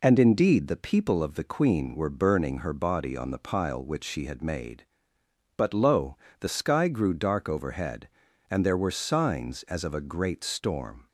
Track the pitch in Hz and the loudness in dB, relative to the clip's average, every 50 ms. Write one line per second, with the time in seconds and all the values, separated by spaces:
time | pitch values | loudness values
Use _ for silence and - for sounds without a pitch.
0 | - 131 123 123 123 117 107 101 175 196 156 98 71 73 85 - - - - 208 | 8 8 8 10 8 8 8 8 6 6 6 4 2 0 -6 -6 -2 0 0 2
1 | 208 - 101 85 78 73 76 - 76 _ - - 151 135 92 78 67 62 62 76 | 2 2 0 0 0 -2 -4 -8 -8 _ -2 2 2 4 4 2 0 -4 -4 -4
2 | 80 73 69 64 95 95 101 92 78 69 67 65 76 85 76 71 87 87 90 82 | -4 -4 0 2 2 4 4 4 2 0 -4 -4 -4 -6 -4 -2 -2 -2 -2 -2
3 | 69 65 65 64 62 65 65 64 - - - 98 87 73 64 62 65 69 76 71 | -4 -6 -6 -6 -6 -6 -8 -8 -8 -4 -4 -2 -2 -2 -4 -6 -6 -6 -8 -8
4 | - - - 78 69 65 71 62 80 80 78 65 60 58 58 - _ _ _ _ | -8 -8 -8 -8 -8 -8 -8 -6 -6 -6 -6 -6 -8 -12 -14 -18 _ _ _ _
5 | _ _ _ _ _ _ _ _ _ _ _ - 107 - - 104 120 143 147 90 | _ _ _ _ _ _ _ _ _ _ _ -4 -4 -2 0 2 2 4 2 2
6 | 69 67 67 _ _ - _ _ - 92 - - - - 147 156 175 180 143 110 | 0 -4 -10 _ _ -20 _ _ -8 -6 -6 -4 -2 0 2 2 2 0 0 0
7 | 107 95 87 76 104 98 101 101 - - 78 73 69 67 - 95 87 69 58 - | 0 0 0 0 0 0 -2 -2 -2 -4 -6 -4 -6 -8 -6 -6 -6 -6 -8 -10
8 | - _ _ _ _ _ _ _ _ _ 95 98 90 95 92 90 95 92 - - | -16 _ _ _ _ _ _ _ _ _ 0 2 2 2 2 2 0 -2 -2 -4
9 | - - 151 160 160 135 90 65 60 62 64 - - - 90 82 90 80 73 76 | -4 -2 0 0 0 0 -2 -2 -6 -8 -10 -12 -10 -8 -6 -6 -4 -4 -6 -6
10 | 73 69 73 85 92 92 82 _ - - - - - 107 82 71 60 52 52 - | -8 -6 -4 -4 -2 -2 -4 _ -8 -10 -8 -4 -4 -4 -4 -4 -8 -10 -14 -18
11 | - _ | -20 _